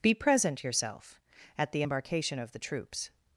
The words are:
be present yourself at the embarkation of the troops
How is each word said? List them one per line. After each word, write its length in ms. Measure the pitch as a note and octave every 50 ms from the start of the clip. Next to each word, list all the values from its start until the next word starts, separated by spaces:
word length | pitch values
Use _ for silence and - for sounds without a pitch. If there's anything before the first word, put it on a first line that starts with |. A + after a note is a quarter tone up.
be 140 | - A3 A3
present 480 | - - D4 C#4 B3+ - E3+ C#3 - -
yourself 580 | B2+ A#2 - A#2+ A2 G2+ - - - - _ _ _ _ - - - _ -
at 140 | D3+ C#3+ -
the 100 | D3+
embarkation 580 | D3 C#3+ C#3 C3+ - - E3+ E3 D3+ - C#3+
of 140 | C3 A#2+ A2
the 80 | - A2+
troops 500 | - - D#3 B2 - _ - - - - _ _ _ _ _